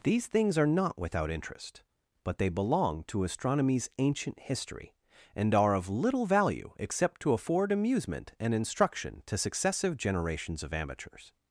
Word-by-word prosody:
These 240 +1 +2
things 210 -4 +2
are 150 -1 +6
not 180 +6 +2
without 80 -3 -3
interest; 80 -2 -9 0.4
but - - -5
they 95 - +2
belong 90 -3 0
to 100 +2 -3
astronomy's 130 +5 +1
ancient 140 +2 0
history, - - -7 0.4
and 105 +1 +1
are 105 -1 +6
of 95 0 -3
little 240 - +1
value 200 -1 +2
except 175 0 -1
to - - +3
afford 180 - +1
amusement 215 +2 0
and 115 +1 0
instruction 110 0 0
to - - -3
successive 190 -3 0
generations 85 -6 -3
of - - -9
amateurs. 80 -5 -8
115 Hz, 150 wpm, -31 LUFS, -, 0.4 s, are